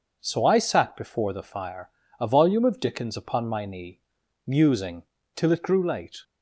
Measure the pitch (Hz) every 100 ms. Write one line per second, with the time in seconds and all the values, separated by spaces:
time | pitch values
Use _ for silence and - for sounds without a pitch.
0 | _ _ - 120 127 233 - 180 127 -
1 | 110 - 104 95 - 101 92 92 90 _
2 | _ _ 117 135 170 214 247 - 185 -
3 | 120 107 - 120 117 110 101 92 90 90
4 | _ _ _ _ - 139 156 117 95 80
5 | _ _ _ - 165 165 175 190 175 117
6 | 82 - _ _